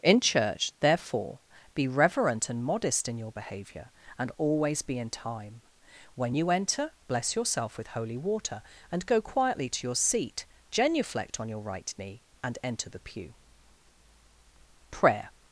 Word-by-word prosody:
In 190 +8 +9
church, - - +3
therefore, - - +2 0.4
be 145 -3 +1
reverent 130 -4 +4
and 120 -1 -4
modest 130 - +1
in 120 -1 -5
your 110 -1 -9
behavior, 100 -2 -12 0.3
and 125 0 -3
always 150 -1 +2
be 135 -3 -5
in 120 -2 -5
time. 115 -1 -9 0.5
When 125 0 -2
you 160 +6 +1
enter, 200 - +2 0.2
bless 120 -3 0
yourself 225 - 0
with 110 - -9
holy 115 0 -6
water 205 - -3 0.3
and 175 +1 -3
go 235 -3 +5
quietly 250 - 0
to 125 - -3
your 125 0 -3
seat, 235 - +2 0.2
genuflect 290 - +1
on 110 - -6
your 110 -1 -7
right 95 -4 -7
knee 100 +4 -12 0.2
and 125 -1 -5
enter 115 -6 -3
the - - -15
pew. - - -13 1.6
PRAYER - - +4
125 Hz, 150 wpm, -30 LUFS, 115-175 Hz, 1.6 s, In